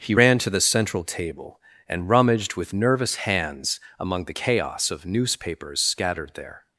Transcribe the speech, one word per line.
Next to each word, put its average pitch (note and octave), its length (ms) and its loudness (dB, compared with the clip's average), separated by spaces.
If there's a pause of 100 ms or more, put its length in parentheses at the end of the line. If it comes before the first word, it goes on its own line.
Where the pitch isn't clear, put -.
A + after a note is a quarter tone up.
He G#2+ 120 0
ran B2 280 8
to A2 120 0
the F#2+ 100 0
central G#2 440 0
table - 540 -8 (300)
and F2 180 -4
rummaged A#2 480 4
with F2+ 200 -6
nervous B2 400 2
hands E2 680 -2 (180)
among F2+ 260 -2
the D#2+ 100 -10
chaos G2 580 -2
of D#2+ 140 -8
newspapers F2 760 -4
scattered E2+ 540 -2
there. - 300 -14 (140)